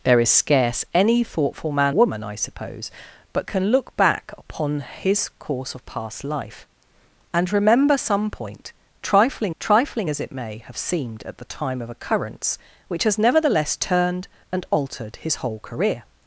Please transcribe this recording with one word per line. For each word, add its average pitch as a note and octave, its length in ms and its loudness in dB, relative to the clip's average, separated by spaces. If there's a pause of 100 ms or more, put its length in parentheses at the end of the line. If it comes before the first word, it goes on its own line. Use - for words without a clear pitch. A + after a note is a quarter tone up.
There B2 160 6
is A#2 120 4
scarce B2+ 520 2 (120)
any A#3 280 4
thoughtful D3+ 480 -2
man C#3+ 240 2
woman, C3 320 2
I G#2 140 -8
suppose, G#2+ 520 -8 (440)
but - 140 -2
can G3 240 0
look B3+ 240 0
back - 420 2
upon D3 460 -4
his - 460 -2
course - 460 -6
of - 100 -14
past A2+ 400 -8
life, C3 400 -6 (720)
and F3+ 180 0
remember B3+ 460 4
some G#3 320 0
point, - 420 -12 (300)
trifling G3+ 580 2
trifling G#3+ 500 2
as D3 120 -2
it B2+ 120 -6
may A2+ 340 -6
have - 120 -10
seemed A#2+ 460 -2
at - 140 -10
the - 60 -12
time C3 380 -4
of A#2 80 -8
occurrence, - 680 -4 (300)
which E3+ 160 -4
has G#3 160 2
nevertheless A#3 580 2
turned F3+ 520 0 (240)
and F#3 180 -2
altered C3+ 460 -2
his - 200 -6
whole A2 220 -6
career. D3+ 460 -4 (220)